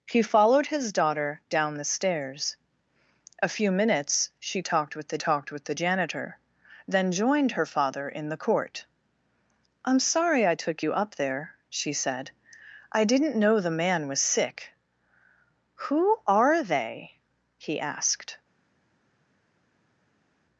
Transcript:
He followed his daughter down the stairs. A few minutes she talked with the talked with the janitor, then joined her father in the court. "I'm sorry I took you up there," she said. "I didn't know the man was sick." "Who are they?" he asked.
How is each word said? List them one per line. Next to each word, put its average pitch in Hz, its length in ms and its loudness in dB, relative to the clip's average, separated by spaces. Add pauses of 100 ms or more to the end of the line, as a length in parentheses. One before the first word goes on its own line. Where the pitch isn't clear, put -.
He 233 140 4
followed 233 420 6
his 269 260 -4
daughter 151 560 0
down 151 280 0
the 147 100 -6
stairs. 147 720 -4 (840)
A - 80 0
few 208 240 0
minutes 185 680 0
she - 240 -6
talked 156 320 -2
with 151 140 -10
the 156 100 -4
talked 147 340 -2
with 147 140 -12
the 151 100 -4
janitor, 175 640 -4 (480)
then 185 240 2
joined 254 400 2
her 156 160 -2
father 139 420 -2
in 151 200 -8
the 156 80 -6
court. - 460 -2 (1000)
"I'm 262 140 4
sorry 311 480 2
I 170 80 4
took - 280 -4
you 156 120 0
up 208 240 -2
there," 139 400 -4 (120)
she - 240 -6
said. 135 380 -4 (600)
"I 220 100 2
didn't 262 340 2
know 214 220 4
the 175 100 0
man 165 380 0
was 135 140 -4
sick." - 500 -2 (1040)
"Who 381 500 0
are 254 380 4
they?" 127 540 -4 (420)
he - 220 -6
asked. - 580 -6 (2250)